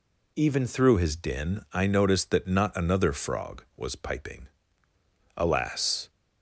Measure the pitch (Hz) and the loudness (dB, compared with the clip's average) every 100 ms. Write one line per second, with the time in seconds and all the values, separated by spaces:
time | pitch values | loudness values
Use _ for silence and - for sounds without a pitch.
0 | _ _ _ - 151 135 123 - 131 104 | _ _ _ -2 0 2 -2 4 6 6
1 | 85 78 76 65 78 98 - 92 98 98 | 4 0 -4 -4 -4 -4 -4 -2 2 2
2 | 98 95 - - 92 92 87 - 85 95 | 4 2 2 -2 2 0 0 -2 0 2
3 | 90 69 - 58 50 50 - - 65 - | 0 -2 -6 -6 -8 -14 -20 -12 -10 -10
4 | - 69 - - - _ _ _ _ _ | -8 -8 -8 -14 -20 _ _ _ _ _
5 | _ _ _ - 85 67 58 - - - | _ _ _ -2 0 0 -2 -6 -4 -4
6 | - _ _ _ | -8 _ _ _